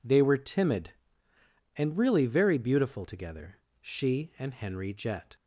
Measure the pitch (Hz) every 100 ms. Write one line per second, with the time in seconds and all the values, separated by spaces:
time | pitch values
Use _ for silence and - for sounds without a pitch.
0 | 117 139 139 135 - - 185 101 80 _
1 | _ _ _ _ _ _ _ - 151 165
2 | 254 190 127 139 202 147 117 139 135 -
3 | 90 90 85 78 78 - _ _ - -
4 | 131 131 156 - 135 123 101 92 95 101
5 | 117 104 - -